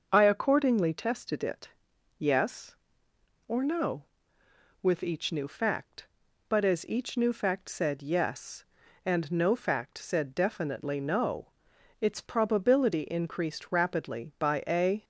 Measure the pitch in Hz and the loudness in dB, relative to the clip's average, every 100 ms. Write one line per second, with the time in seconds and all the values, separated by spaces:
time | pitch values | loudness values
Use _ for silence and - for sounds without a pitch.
0 | _ 196 208 202 - 285 277 226 165 160 | _ 6 6 4 2 4 4 2 2 0
1 | 226 240 - 147 113 - - _ _ _ | -4 -6 -6 -4 -4 -6 -18 _ _ _
2 | _ _ 147 135 214 - - _ _ _ | _ _ 2 2 2 -6 -18 _ _ _
3 | _ _ _ _ - 240 277 339 208 131 | _ _ _ _ -6 -2 0 0 -2 -4
4 | - _ _ _ _ _ _ _ 185 175 | -10 _ _ _ _ _ _ _ 0 2
5 | 175 160 - 156 139 - 226 151 - - | -2 -4 -2 -4 -4 -2 -2 -2 -6 -20
6 | - _ _ _ _ 214 196 175 - 226 | -20 _ _ _ _ 2 4 2 0 -4
7 | - - 240 233 196 190 - - 160 143 | -2 0 0 0 -2 -2 -8 -2 -2 -2
8 | 139 175 117 139 - - _ _ - _ | -2 0 0 -4 -16 -18 _ _ -20 _
9 | 185 175 151 170 175 247 - 135 120 - | -2 -2 0 2 2 2 0 -2 -4 -14
10 | - 170 139 135 190 - 156 127 143 143 | -4 -2 -2 -2 -2 -2 -6 -4 -4 -4
11 | 139 196 190 82 - _ _ _ _ _ | -2 -2 -2 -4 -10 _ _ _ _ _
12 | 214 - - 226 220 214 190 269 254 160 | -4 -4 -6 -2 0 2 4 4 4 0
13 | - 170 170 - 160 - - 175 175 165 | -2 -4 -4 -2 -4 -6 -4 0 0 -2
14 | 143 117 135 _ 147 147 - 170 180 208 | -6 -8 -10 _ -2 -2 -2 0 0 0